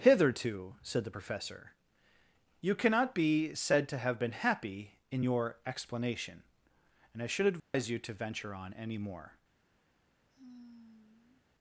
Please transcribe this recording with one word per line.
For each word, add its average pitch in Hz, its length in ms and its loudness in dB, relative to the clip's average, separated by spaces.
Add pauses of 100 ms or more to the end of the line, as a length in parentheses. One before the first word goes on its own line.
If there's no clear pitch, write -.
"Hitherto," 123 800 6
said - 220 -2
the 101 80 -8
Professor, 98 640 -8 (880)
"you 190 120 2
cannot 240 400 2
be 156 400 2
said 143 360 2
to 139 80 -4
have 123 200 0
been 117 140 -2
happy 104 680 -4 (120)
in 127 140 0
your 120 420 0
explanation 117 800 -6 (760)
and 117 60 -6
I 120 40 -4
should 196 200 2
advise 143 420 0
you 117 80 0
to 110 160 -8
venture 107 400 -6
on 95 220 -10
any 110 240 -6
more. 95 400 -8 (2250)